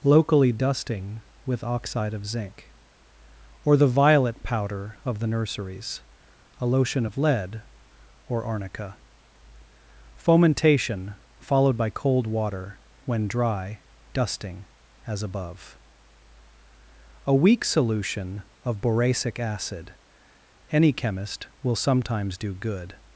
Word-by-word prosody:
Locally 145 -2 +6
Dusting 110 -4 -3 0.3
with 125 -3 -3
oxide 115 -2 -3
of 105 -1 -9
zinc 105 -2 -8 0.9
or 145 -1 +6
the 145 - +7
violet 140 -2 +5
powder 105 -2 -5
of 120 -5 -3
the 115 - -2
nurseries, 105 -4 -5 0.6
a 125 - -3
lotion 130 0 +2
of 110 0 -6
lead, 115 -8 0 0.7
or 115 -2 -2
arnica. 100 -2 -7 1.2
Fomentation, 150 - +4 0.2
followed 135 +1 +3
by 115 -2 0
cold 130 +1 0
water, 100 -3 -4 0.3
when 115 -5 -1
dry, 105 -3 -2 0.3
dusting 95 0 -4 0.4
as 105 -1 -5
above. 95 -3 -9 1.5
A 140 - +2
weak 190 - +6
solution 105 - -1 0.2
of 115 -5 -4
boracic 120 0 +1
acid 105 -5 -6 0.8
(any 155 -1 +6
chemist) 105 -4 -5 0.2
will 120 -3 0
sometimes 115 -7 0
do 105 -3 -6
good. 95 -2 -7
115 Hz, 105 wpm, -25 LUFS, 100-130 Hz, 1.5 s, the